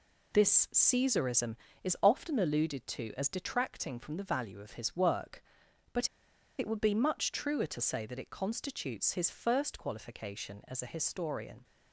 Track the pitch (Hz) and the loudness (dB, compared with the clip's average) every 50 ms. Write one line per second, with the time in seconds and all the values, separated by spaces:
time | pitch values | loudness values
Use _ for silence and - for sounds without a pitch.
0 | _ _ _ _ _ _ - 208 202 - - - - - - - - - - 247 | _ _ _ _ _ _ 4 6 6 8 6 6 4 4 4 4 6 6 6 4
1 | 254 262 - 190 135 127 120 - 123 117 110 - - - - _ - 190 175 - | 2 4 2 2 2 4 2 2 2 0 -4 -8 -12 -20 -20 _ -2 -2 0 6
2 | - 202 - - - - 302 240 185 151 151 151 156 151 147 131 _ - - - | 6 6 6 6 -2 -2 2 2 2 4 4 2 2 2 0 -6 _ -8 -6 -6
3 | 120 110 - - 139 - - 185 _ - - 247 254 - - - - - 127 120 | -6 -6 -4 -4 -4 -2 -2 -4 _ -2 -2 -2 -2 -2 -6 -10 -8 -8 -8 -8
4 | - - 151 180 202 - 156 131 120 101 98 101 104 - - - 117 - - 170 | -6 -6 -6 -6 -2 -2 -2 -2 -2 -6 -8 -12 -12 -12 -10 -6 -6 -6 0 2
5 | 185 170 127 101 - - - - _ _ _ _ _ _ _ _ _ _ _ 240 | 2 4 4 2 -4 -10 -16 -20 _ _ _ _ _ _ _ _ _ _ _ -2
6 | - - _ _ _ _ _ _ _ _ _ - 233 196 220 208 - 214 202 214 | -2 -2 _ _ _ _ _ _ _ _ _ -4 -2 -2 -2 2 2 2 4 4
7 | 247 302 - - - - - - - 285 302 285 185 - - - - - - 117 | 2 0 0 -2 -4 -4 -4 -4 -4 -2 -2 -2 -2 -4 -2 -2 -2 0 0 -2
8 | 110 110 127 127 - _ - - 202 202 226 - - 285 - - - 135 117 - | -4 -6 -8 -8 -8 _ -6 -4 -4 -4 -2 -4 -6 -8 -8 -6 -6 -6 -4 -2
9 | - - - 185 170 - - - - - 247 180 190 - - - - 143 107 110 | -2 -2 0 0 -2 -2 -4 -2 0 0 0 2 0 -2 -8 -6 -6 -6 -6 -6
10 | - - - - 113 104 101 - - - 104 101 - - 131 - 127 - - 165 | -10 -14 -12 -10 -10 -10 -8 -8 -10 -10 -10 -14 -10 -6 -6 -6 -6 -6 -4 -4
11 | - - - - 175 156 143 113 107 - - 117 127 _ _ _ _ _ | -4 -2 -2 -4 -4 -4 -4 -4 -6 -8 -12 -16 -18 _ _ _ _ _